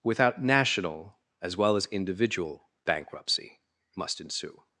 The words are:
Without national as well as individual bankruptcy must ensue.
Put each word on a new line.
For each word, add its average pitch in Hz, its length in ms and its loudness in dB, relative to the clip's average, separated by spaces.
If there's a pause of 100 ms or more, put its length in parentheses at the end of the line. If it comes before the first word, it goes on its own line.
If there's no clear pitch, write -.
Without 123 380 2
national 101 760 0 (260)
as 90 120 -6
well 104 200 4
as 101 160 0
individual 95 760 -2 (160)
bankruptcy - 720 -4 (360)
must - 240 -6
ensue. - 440 -10 (160)